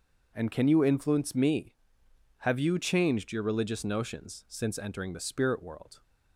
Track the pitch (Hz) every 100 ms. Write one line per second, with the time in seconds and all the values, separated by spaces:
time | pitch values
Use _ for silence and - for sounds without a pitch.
0 | _ _ _ - 113 - 131 160 139 139
1 | 147 147 139 127 139 139 - _ _ _
2 | _ _ _ _ 127 127 151 175 - 180
3 | 175 117 - 113 107 110 104 110 104 104
4 | 113 82 - - _ - 113 - 104 98
5 | 95 82 - - 131 117 85 76 - -
6 | _ _ _